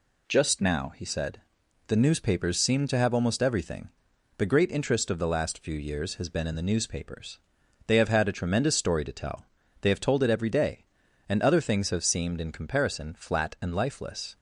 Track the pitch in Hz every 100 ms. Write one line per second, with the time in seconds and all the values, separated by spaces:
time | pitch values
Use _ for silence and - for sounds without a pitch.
0 | _ _ _ 135 143 - 95 78 67 -
1 | - - 71 - _ _ _ _ - 107
2 | 139 160 - 87 87 90 - 131 143 127
3 | 123 120 120 110 127 110 - - - _
4 | _ _ _ - 101 139 180 147 - 120
5 | - 85 82 82 80 - - 76 73 73
6 | 80 - 85 85 80 82 87 110 - 71
7 | - - - - _ _ _ _ - 113
8 | 104 110 101 - 87 104 147 - - 82
9 | 69 - 73 - - _ _ _ 101 95
10 | - 139 127 110 113 135 101 - _ _
11 | _ _ - 101 117 170 - 101 98 90
12 | - 90 87 85 82 - 82 139 123 -
13 | 76 85 - 82 78 - 90 87 135 -
14 | - - - -